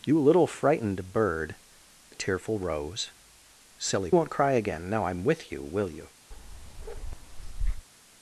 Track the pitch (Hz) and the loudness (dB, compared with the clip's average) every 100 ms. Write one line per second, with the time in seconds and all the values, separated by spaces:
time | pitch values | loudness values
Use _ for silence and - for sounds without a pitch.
0 | - 160 135 175 147 - 135 151 110 95 | 4 6 8 8 4 2 2 2 0 -2
1 | 92 113 104 80 78 - - - - - | -2 0 2 0 -4 -8 -18 -20 -20 -20
2 | - - - 92 - 110 90 78 73 110 | -20 -8 -2 -2 -2 -4 -2 -4 -4 -8
3 | - - - - - - - - - 104 | -10 -12 -20 -20 -20 -20 -20 -8 -2 -2
4 | 95 180 156 - 139 127 101 80 90 110 | 4 2 2 2 2 2 0 -4 -2 -2
5 | 90 90 104 156 - 71 69 92 95 76 | 0 0 0 -2 -4 -10 -6 -4 -4 -6
6 | - - - - - - - - - - | -16 -20 -18 -18 -14 -16 -14 -14 -12 -10
7 | - - - - - - - - - - | -8 -10 -10 -10 -8 2 2 2 -6 -20
8 | - - | -20 -20